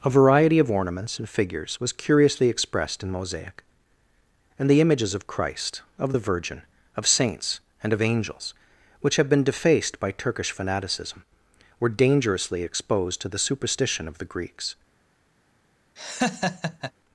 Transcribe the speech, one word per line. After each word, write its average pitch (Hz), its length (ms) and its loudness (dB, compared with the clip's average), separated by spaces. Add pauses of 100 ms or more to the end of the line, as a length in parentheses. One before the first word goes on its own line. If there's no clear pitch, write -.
A 139 60 2
variety 139 480 6
of 139 140 4
ornaments 95 480 -4
and 113 100 -8
figures 90 500 -4
was 123 140 -4
curiously 143 560 4
expressed - 540 -4
in 95 80 -4
mosaic; 92 520 -8 (960)
and 135 100 0
the 143 140 8
images 127 320 2
of 101 140 -6
Christ, - 560 -6 (160)
of 135 160 -2
the 123 100 -2
Virgin, 87 380 -4 (340)
of 107 100 -6
saints, - 540 0 (240)
and 110 80 0
of 107 100 0
angels, 113 520 -2 (480)
which 143 160 0
have 147 120 2
been 143 140 4
defaced 135 560 2
by 98 140 -4
Turkish - 380 -4
fanaticism, 95 760 -6 (560)
were 120 80 2
dangerously 113 760 2
exposed 90 560 -2
to - 100 -8
the 98 100 -6
superstition - 680 -2
of 78 120 -14
the 87 120 -12
Greeks. - 460 -8 (2500)